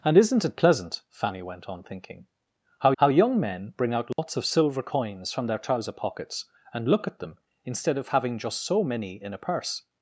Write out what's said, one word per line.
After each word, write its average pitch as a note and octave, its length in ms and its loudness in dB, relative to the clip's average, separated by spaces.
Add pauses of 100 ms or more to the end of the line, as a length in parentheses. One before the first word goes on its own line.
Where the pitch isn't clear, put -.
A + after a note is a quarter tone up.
And D#3 140 6
isn't A3+ 260 6
it D3+ 120 -2
pleasant, A#2 540 2
Fanny F#2+ 340 -6
went F2+ 240 -12
on F2+ 160 -10
thinking, - 420 -14 (540)
how C3+ 180 6
how C#3+ 120 4
young G#3 320 4
men G2+ 380 -4
bring A#2+ 160 0
out A#2+ 160 -2
lots - 260 -4
of B2+ 100 -4
silver C#3+ 360 2
coins G#2 500 -4
from B2 140 -4
their A2 140 -2
trouser A2+ 320 -2
pockets, - 540 -8 (280)
and A#2 140 -4
look G#3 180 2
at - 140 -8
them, E2 180 -12 (260)
instead C3+ 340 -4
of C3 100 -8
having B2 320 0
just - 260 -8
so G3+ 180 0
many G#2+ 380 -6
in G2+ 120 -10
a - 40 -10
purse? - 460 -6 (180)